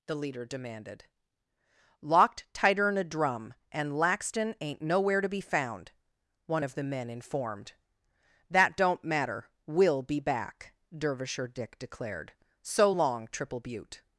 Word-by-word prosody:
the 160 - -3
leader 140 -5 -7
demanded. 120 -4 -11 1.0
"Locked 170 +9 +5
tighter'n 200 0 +4
a 195 - +1
drum, 145 -9 -3 0.2
and 150 -1 -3
Laxton 205 +7 +1
ain't 150 -1 -7
nowhere 195 +5 +3
to 195 - -1
be 200 0 -4
found," 125 - -3 0.5
one 160 -3 -1
of 135 -2 -5
the 145 - -4
men 135 -3 -5
informed. 120 -3 -7 0.8
"That 185 +2 +6
don't 180 -2 +3
matter. 155 -4 -2
We'll 155 -4 +4
be 145 +3 -2
back," 145 - -4 0.2
Dervisher 135 -4 -4
Dick 120 -3 -10
declared. - - -10 0.3
"So 205 -2 +5
long, 130 - +1
Triple 125 -1 -7
Butte." 115 -3 -12
150 Hz, 135 wpm, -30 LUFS, 125-185 Hz, 1.0 s, That